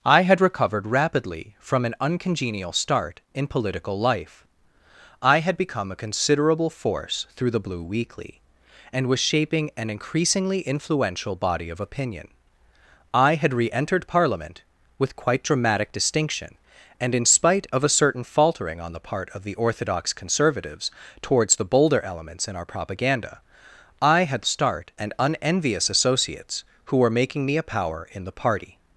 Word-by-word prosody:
I 170 - +8
had 190 0 +5
recovered 110 - +1
rapidly 120 - -1
from 130 -2 -1
an 115 - -3
uncongenial 135 - -3
start - - -1
in 135 +1 -2
political 100 - -4
life; 125 0 -2 0.7
I 160 - +6
had 185 +1 -1
become 110 - -4
a 95 - -12
considerable 150 +8 +2
force 165 - -4
through 125 -1 -1
the 115 - 0
BLUE 95 -4 -9
WEEKLY, 110 +7 -8 0.5
and 130 0 -1
was 130 0 +1
shaping 155 +1 +1
an 115 -2 -5
increasingly 180 - 0
influential 130 - -2
body 85 -1 -3
of 85 - -11
opinion; 120 +3 -8 0.8
I 140 +5 +6
had 160 -3 +1
re 120 -2 +1
entered 175 +4 -1
Parliament 90 - 0 0.3
with 135 -1 -2
quite 125 +1 -1
dramatic 115 -9 +1
distinction, 155 +9 -1 0.4
and 125 0 -2
in 120 -1 +1
spite 170 +10 +7
of 130 +3 0
a 150 - +4
certain 135 -5 +4
faltering 150 - +1
on 85 0 -11
the 80 0 -14
part - - -7
of 100 - -11
the 100 -1 -8
orthodox 115 +2 -2
Conservatives - - 0 0.3
towards - - +4
the - - -3
bolder 140 - +4
elements 85 -4 -7
in - - -10
our - - -9
propaganda, 130 -2 -3 0.6
I 155 +5 +6
had 135 -9 -4
start - - -1
and 105 0 -7
unenvious 150 - +1
associates 130 0 +1 0.2
who 135 - 0
were 120 -2 +6
making 130 +4 -1
me 145 +3 +1
a 160 - 0
power 85 - -5
in 95 -2 -12
the 95 - -10
party. 95 -6 -3
125 Hz, 155 wpm, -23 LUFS, 105-155 Hz, 0.8 s, I